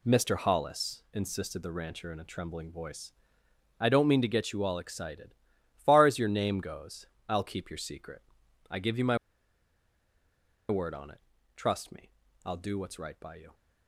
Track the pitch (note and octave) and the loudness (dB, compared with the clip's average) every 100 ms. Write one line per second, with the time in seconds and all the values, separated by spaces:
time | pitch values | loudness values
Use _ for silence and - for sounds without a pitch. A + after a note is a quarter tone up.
0 | A#2 A#2+ - G2 G#2 F2 C#2 - - - | 4 2 2 0 2 2 0 -8 -8 -10
1 | _ G#2+ F#2+ - - F#2 E2+ E2+ E2 - | _ -6 -6 -6 -6 -8 -6 -6 -8 -10
2 | E2+ D#2+ D#2+ - E2+ E2 E2 E2+ D#2+ - | -12 -12 -12 -8 -8 -8 -10 -10 -10 -12
3 | - _ _ _ _ _ _ _ A#2 C#3 | -16 _ _ _ _ _ _ _ 4 6
4 | D3 C3+ A#2+ A2 - G2+ G2 F2 - - | 6 6 4 2 0 -2 -2 -2 -6 -10
5 | E2 D2 - _ _ _ _ _ - D3 | -10 -10 -18 _ _ _ _ _ 8 10
6 | D3+ B2+ A2 G#2 G2+ G2+ E2 D2+ - - | 10 6 0 2 2 0 -4 -10 -12 -18
7 | - _ - G#2+ - F#2+ - - - - | -20 _ -2 -2 0 -6 -8 -10 -10 -12
8 | - - _ _ _ _ _ F#2 G#2 A#2 | -14 -18 _ _ _ _ _ -4 -2 0
9 | B2+ C#3+ _ _ _ _ _ _ _ _ | 2 0 _ _ _ _ _ _ _ _
10 | _ _ _ _ _ _ - G2 E2+ D2 | _ _ _ _ _ _ -4 -2 -2 -8
11 | C#2+ D2+ _ _ _ - B2 G2+ - - | -14 -18 _ _ _ -4 -2 -2 -6 -18
12 | - _ _ _ F#2 F2 G2+ G2+ F2+ - | -20 _ _ _ -8 -8 -4 -6 -6 -8
13 | D#2 - D#2+ E2 D#2+ _ _ _ | -12 -10 -16 -16 -20 _ _ _